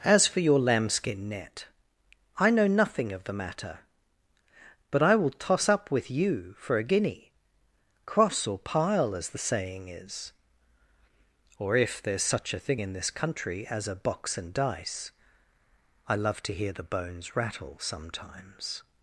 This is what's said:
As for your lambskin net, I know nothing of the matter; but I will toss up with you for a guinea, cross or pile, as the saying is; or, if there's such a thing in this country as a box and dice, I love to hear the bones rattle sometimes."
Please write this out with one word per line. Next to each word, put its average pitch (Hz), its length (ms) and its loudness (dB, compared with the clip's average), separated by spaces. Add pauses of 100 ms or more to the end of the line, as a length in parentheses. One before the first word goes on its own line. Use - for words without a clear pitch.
As 202 220 8
for - 140 0
your 147 200 6
lambskin 110 680 2
net, 98 380 -12 (720)
I 202 120 6
know 220 160 6
nothing 196 460 2
of 92 140 -8
the 98 80 -4
matter; 92 480 -8 (1080)
but 143 140 4
I 190 120 8
will 180 140 4
toss - 400 0
up 208 220 2
with 131 180 0
you 127 480 -2
for 117 220 0
a 110 40 -2
guinea, 180 500 0 (760)
cross - 400 2
or 98 100 -4
pile, 160 560 0
as 87 160 -6
the - 80 -12
saying 95 520 -4
is; 90 440 -12 (1300)
or, 107 180 0
if 123 240 0
there's 98 220 -2
such - 320 -2
a 90 40 -8
thing 127 220 -2
in 95 140 -6
this 92 180 -6
country 107 560 -4
as 107 220 -4
a 95 60 -4
box - 420 -4
and 87 160 -10
dice, 110 580 -4 (960)
I 110 80 2
love 104 280 0
to 104 100 -6
hear 98 180 -2
the 87 120 -10
bones 87 520 -6
rattle 98 460 -6
sometimes." - 1040 -12 (200)